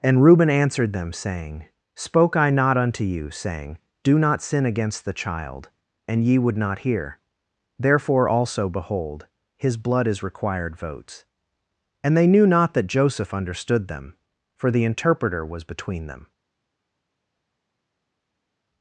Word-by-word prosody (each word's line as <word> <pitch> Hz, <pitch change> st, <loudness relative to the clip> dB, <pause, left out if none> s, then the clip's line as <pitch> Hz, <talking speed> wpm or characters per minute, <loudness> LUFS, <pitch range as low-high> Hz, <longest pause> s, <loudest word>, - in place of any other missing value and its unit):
And 130 Hz, 0 st, +4 dB
Reuben 170 Hz, 0 st, +9 dB
answered 140 Hz, -6 st, +1 dB
them, 85 Hz, -3 st, -7 dB
saying: 80 Hz, -5 st, -9 dB, 0.3 s
'Spoke 165 Hz, +1 st, +2 dB
I 150 Hz, -2 st, +4 dB
not 135 Hz, -1 st, +3 dB
unto 120 Hz, -3 st, -1 dB
you, 85 Hz, -6 st, -5 dB
saying: 75 Hz, -1 st, -9 dB, 0.3 s
Do 140 Hz, +2 st, +5 dB
not 150 Hz, -1 st, +2 dB
sin 145 Hz, -3 st, -1 dB
against 110 Hz, -2 st, -3 dB
the 100 Hz, -, -5 dB
child; 80 Hz, -8 st, -8 dB, 0.4 s
and 115 Hz, +1 st, -1 dB
ye 125 Hz, +2 st, +4 dB
would 120 Hz, -4 st, 0 dB
not 100 Hz, -2 st, -3 dB
hear? 105 Hz, -, -4 dB, 0.6 s
therefore 135 Hz, -1 st, +2 dB
also, 115 Hz, -4 st, -1 dB
behold, 85 Hz, -5 st, -7 dB, 0.3 s
his 130 Hz, -4 st, -2 dB
blood 125 Hz, +1 st, -1 dB
is 100 Hz, -3 st, -3 dB
required/ 90 Hz, -3 st, -5 dB
votes 80 Hz, -5 st, -13 dB, 0.8 s
And 150 Hz, +3 st, +3 dB
they 170 Hz, -, +5 dB
knew 200 Hz, +4 st, +7 dB
not 170 Hz, -2 st, +4 dB
that 95 Hz, -, 0 dB
Joseph 135 Hz, -2 st, 0 dB
understood 100 Hz, +3 st, -3 dB
them; 70 Hz, -5 st, -13 dB, 0.4 s
for 125 Hz, -, -1 dB
the 120 Hz, -1 st, +1 dB
interpreter 115 Hz, -, -1 dB
was 85 Hz, +1 st, -12 dB
between 85 Hz, -1 st, -10 dB
them. 65 Hz, -3 st, -16 dB
110 Hz, 140 wpm, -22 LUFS, 85-135 Hz, 0.8 s, Reuben